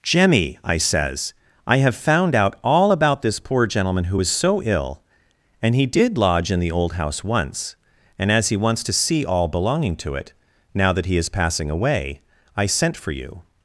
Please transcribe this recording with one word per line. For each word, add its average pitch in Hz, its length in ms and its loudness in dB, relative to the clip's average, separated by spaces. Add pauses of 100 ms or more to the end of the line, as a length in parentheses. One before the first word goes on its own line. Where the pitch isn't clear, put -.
"Jemmy" 156 600 4
I 85 140 0
says, 71 560 -2 (340)
"I 123 100 2
have 135 180 4
found 165 400 2
out 101 280 2
all 175 300 4
about 151 300 2
this 110 180 -2
poor 123 280 0
gentleman 95 400 0
who 92 160 0
is 92 100 0
so 190 320 0
ill, 71 400 -2 (600)
and 117 120 2
he 135 120 4
did 220 320 2
lodge 87 340 2
in 90 80 2
the 85 120 0
old 85 220 0
house 76 300 -6
once. 92 520 -4 (420)
And 98 140 0
as 110 180 2
he 110 60 0
wants 113 280 -2
to - 80 -6
see 156 320 -2
all 87 240 0
belonging 95 500 -2
to 71 160 -8
it, - 200 -10 (400)
now 95 180 2
that 90 140 -2
he 90 120 0
is 82 120 -2
passing 85 400 -2
away, 80 500 -2 (360)
I 101 100 0
sent 165 300 -2
for - 160 -8
you." 69 300 -10 (240)